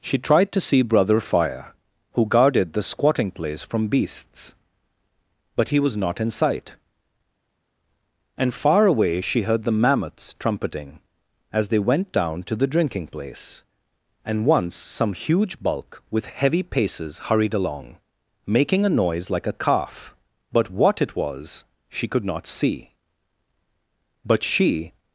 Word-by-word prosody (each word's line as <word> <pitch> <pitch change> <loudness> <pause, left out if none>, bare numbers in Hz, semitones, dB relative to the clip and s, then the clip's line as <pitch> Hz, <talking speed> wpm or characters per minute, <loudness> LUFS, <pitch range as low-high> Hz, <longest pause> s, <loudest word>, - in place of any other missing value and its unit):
She 135 - -1
tried 160 +9 +4
to 195 - +1
see 135 -6 +6
Brother 110 -3 +4
Fire, - - -2 0.4
who 115 - +2
guarded 115 - +4
the 105 - -1
squatting 145 -3 +2
place 75 -4 -7
from 110 -1 -2
beasts, 135 +6 -3 1.0
but - - +1
he 145 - +3
was 140 -5 0
not 95 -2 -3
in 115 +1 -1
sight. 110 - 0 1.6
And 125 -1 -1
far 165 - +4
away 90 - +2
she 115 +5 0
heard 115 +1 0
the 110 -2 0
mammoths 125 +5 0
trumpeting 75 0 -5 0.5
as 110 -1 0
they 110 0 +2
went 145 - 0
down 85 0 -2
to 110 - -4
the 135 +5 +1
drinking 135 - -1
place, - - -8 0.6
and 110 +1 -2
once 115 - +3
some 110 -4 +1
huge 180 - -1
bulk - - -5
with 110 +1 -1
heavy 145 +7 0
paces 95 - -2
hurried 110 0 +2
along, 75 - -4 0.5
making 145 - +2
a 200 - +2
noise 85 0 -1
like - - -2
a - - -1
calf, - - -2 0.4
but 115 -4 +2
what 95 - +2
it - - -2
was 70 +2 -5 0.2
she - - -4
could - - -2
not - - -5
see. - - +1 1.3
But - - +2
she 80 +1 +2
110 Hz, 145 wpm, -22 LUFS, 95-140 Hz, 1.6 s, see